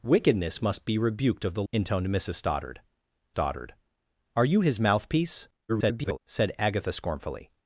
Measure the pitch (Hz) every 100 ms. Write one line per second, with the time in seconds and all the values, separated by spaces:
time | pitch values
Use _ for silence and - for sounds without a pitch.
0 | 117 185 165 107 85 - 107 98 - 107
1 | 117 110 131 - 98 92 98 113 98 95
2 | 92 98 - 85 92 73 65 - _ _
3 | _ _ _ - 71 62 60 - _ _
4 | _ _ _ - 131 202 170 110 110 104
5 | - 156 170 - - _ - 110 107 113
6 | - 69 - - 101 - 107 101 92 -
7 | 87 73 80 - - _